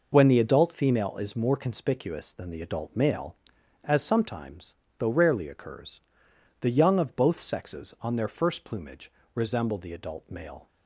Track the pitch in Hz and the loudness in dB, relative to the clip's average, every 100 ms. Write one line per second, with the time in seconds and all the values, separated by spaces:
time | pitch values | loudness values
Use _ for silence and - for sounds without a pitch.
0 | _ 143 139 123 110 139 165 - 139 120 | _ 6 8 6 6 4 4 0 0 0
1 | 101 - 104 117 117 135 127 - - 127 | -2 -6 -6 -2 -2 -2 -4 -4 -4 -4
2 | 92 78 - - 90 82 82 76 78 107 | -6 -10 -10 -12 -10 -10 -6 -6 -6 -2
3 | 143 78 69 - _ _ _ _ - 147 | 0 -2 -10 -16 _ _ _ _ 0 0
4 | - 226 220 87 69 78 - _ _ _ | 4 2 0 -6 -14 -18 -20 _ _ _
5 | 113 131 170 117 76 69 - 71 71 - | -2 4 4 2 -6 -12 -16 -14 -16 -20
6 | _ _ _ _ _ _ 123 123 165 196 | _ _ _ _ _ _ 0 4 6 4
7 | 147 - 139 - - 95 - 73 73 - | 0 2 2 2 -4 -6 -6 -10 -10 -8
8 | 117 120 110 - 170 - - 107 73 67 | -4 -2 -4 -2 -2 -2 -8 -10 -10 -16
9 | - _ _ - 113 120 117 104 87 85 | -20 _ _ -4 0 0 0 -4 -6 -10
10 | 82 80 _ 87 76 69 _ _ | -10 -10 _ -14 -12 -16 _ _